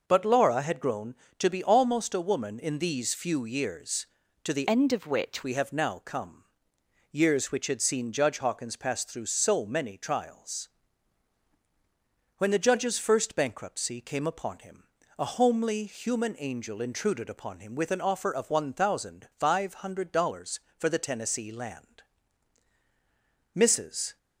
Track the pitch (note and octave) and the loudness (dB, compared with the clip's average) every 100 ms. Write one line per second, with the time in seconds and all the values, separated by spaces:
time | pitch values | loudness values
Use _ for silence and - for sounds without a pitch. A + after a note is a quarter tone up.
0 | _ F#3 G#3 B3 F#3 A#2+ C#3+ E3 C#3+ G#2 | _ 4 6 6 6 4 0 -2 0 -2
1 | A2 B2+ _ _ F#3 F#3 F3 A#3 B3 A#3+ | -6 -12 _ _ 0 0 6 6 6 0
2 | - F#3+ F3 F#3 G#2 A2 E3 D3 F3 C3+ | -2 -2 0 0 0 -6 -4 -2 -2 -2
3 | A2 - E3+ D#3 A2+ C3+ A#2+ E2+ - - | -4 -4 -2 -2 -2 -2 -2 -4 -6 -6
4 | - _ _ _ - C#3 C#3 A3+ C#4 A#3+ | -6 _ _ _ -4 0 2 4 4 0
5 | D3+ C3 - - C3+ B2+ C3+ C#3+ C#3+ F2+ | 0 -2 0 -6 -4 -2 -2 -2 -2 -4
6 | - C#3 F#2 E2 _ _ _ _ _ _ | -8 -8 -8 -16 _ _ _ _ _ _
7 | _ C#3+ D#3+ C#3 - C3+ - B2+ - C3 | _ 2 4 4 0 -4 -2 -2 0 -2
8 | A#2+ A2 D3+ D3 B2+ A2 A#2+ - C3 A2+ | -4 2 2 2 -2 -2 -10 -6 -4 -4
9 | - B2+ A2 - - F#3+ G#2 D3 B2 F#2+ | -6 -8 -4 0 2 2 2 -4 -4 -10
10 | - C3+ D#2 - - - - _ _ _ | -4 -4 -4 -16 -10 -10 -10 _ _ _
11 | _ _ _ _ _ _ _ _ _ _ | _ _ _ _ _ _ _ _ _ _
12 | _ _ _ _ G3+ G3+ A#3+ A#3+ A#3+ A3 | _ _ _ _ 0 4 4 4 2 -2
13 | - A3 - - C3+ - G2 - - B2 | 2 2 2 -2 -2 -2 -12 -6 -6 -6
14 | - C#3+ D3+ D#3+ A2+ F2+ G2 E2 _ _ | -6 -2 -2 -4 -8 -8 -18 -20 _ _
15 | _ - C#3 - B3 A3+ A3+ G#3+ G#3+ - | _ -6 -6 4 4 4 0 -2 -6 -6
16 | A3 A#3+ A3+ G3 C#3 B2 A2 G#2 A#2+ A#2 | -2 0 -2 -4 -6 -6 -6 -6 -6 -2
17 | G#3+ C#3+ A2 - A2 F2+ G#2 B2+ D#3+ F#3 | -2 -2 -6 -8 -10 -12 -10 -4 -2 0
18 | F#3 F#3+ G3 C3+ - D3+ D3 B2+ G3+ E3+ | 0 0 -2 -4 0 0 0 0 2 2
19 | G2 E2+ - _ D3+ F#3 G3 - G3 F#3+ | -4 -14 -20 _ 2 2 0 -8 -8 -6
20 | F3+ D#3+ E3+ F2+ F2+ - _ _ E3 D#3+ | 0 2 0 -2 -10 -12 _ _ 0 0
21 | - A#2+ A2+ - G#2+ A2+ A#2+ E2 _ - | -2 -4 -2 -4 -6 -8 -10 -10 _ -20
22 | _ _ _ _ _ _ _ _ _ _ | _ _ _ _ _ _ _ _ _ _
23 | _ _ _ _ _ F3 A3+ - E2 - | _ _ _ _ _ 4 4 4 -2 -6
24 | - - _ _ | -6 -8 _ _